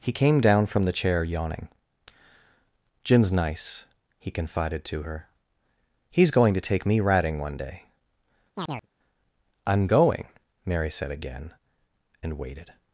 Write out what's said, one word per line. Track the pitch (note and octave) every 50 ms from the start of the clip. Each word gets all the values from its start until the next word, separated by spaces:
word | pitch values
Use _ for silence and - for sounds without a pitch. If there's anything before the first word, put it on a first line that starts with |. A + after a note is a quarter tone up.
He | - B2+
came | A#2+ - C#3+ C#3+ D3+ D3
down | A2+ G#2+ G#2 G#2 G#2+
from | G2+ - G#2 F#2+
the | F2+ F2 -
chair | - F#2 F2+ E2+ E2+
yawning. | E2 E2 E2 D#2+ D#2+ D#2 - - - _ _ _ _ _ _ _ - _ _ _ _ _ _ _ _ _ _ _ _ _ _ _ _ _ _ _
"Jim's | - B2 A#2+ A2 F2+
nice," | F#2+ F#2 E2 D#2 D2+ - - - - - - _ _ _ _ _ _
he | _ _ F#2+
confided | - - E2 D#2+ - F2 D#2+ D#2 D#2 D2+ -
to | - - D#2 C#2+
her. | D#2+ D#2 D#2 - _ _ _ _ _ _ _ _ _ _ _ _ _ _ _ _ _
"He's | - F3 F3+ D#3+
going | - B2+ A#2+ G#2+ F#2+
to | F#2+
take | - - G2+ F2+ -
me | G2+ G#2+ A2
ratting | G2 G2 F#2+ F#2 D#2+ D#2 D#2
one | D2+ D2 D2 C#2+
day!" | C#2 C#2 C2+ F2 - _ _ _ _ _ _ _ _ _ _ _ _ _ _ _ G3+ F3 D#3 C#3+ A2+ _ _ _ _ _ _ _ _ _ _ _ _ _ _ _ _ _
"I'm | G2 G2 G2+ G2
going," | F#2 G#2+ C3 E3+ D3+ - - - - _ _ _ _ _ _ _
Mary | F#2 F2 E2 D#2+ D#2
said | - - - C#2+
again, | D2 D2+ D2 C2 B1 C2+ D#2 D#2 - _ _ _ _ _ _ _ _ _ _ _ _ _ -
and | E2 D#2
waited. | C#2+ C2+ B1+ C2+ D2 E2 - _ _ _ _